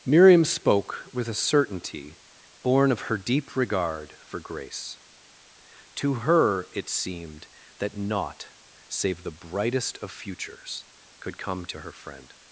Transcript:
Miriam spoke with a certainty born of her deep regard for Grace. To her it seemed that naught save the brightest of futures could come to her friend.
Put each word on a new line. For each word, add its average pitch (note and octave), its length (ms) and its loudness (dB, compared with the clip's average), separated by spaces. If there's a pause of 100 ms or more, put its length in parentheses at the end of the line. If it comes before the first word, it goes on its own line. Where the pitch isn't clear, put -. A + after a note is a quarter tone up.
Miriam E3+ 400 10
spoke - 680 0
with A#2+ 140 -4
a A2+ 60 -6
certainty F2 880 -2 (420)
born C3+ 280 4
of A#2 100 -2
her A2 180 -4
deep B2+ 400 -2
regard F2 640 -2
for - 180 -12
Grace. D2+ 600 -12 (960)
To C3 280 -2
her A#2 500 4
it G2 140 -6
seemed E2+ 640 -8 (300)
that G2+ 180 -4
naught G2+ 540 -4 (360)
save F#2 360 -4
the F2+ 80 -6
brightest G2+ 680 -4
of G2 140 -10
futures - 720 -12 (320)
could F2+ 180 -10
come F2+ 300 -6
to - 140 -12
her D#2+ 120 -14
friend. C2+ 440 -18 (160)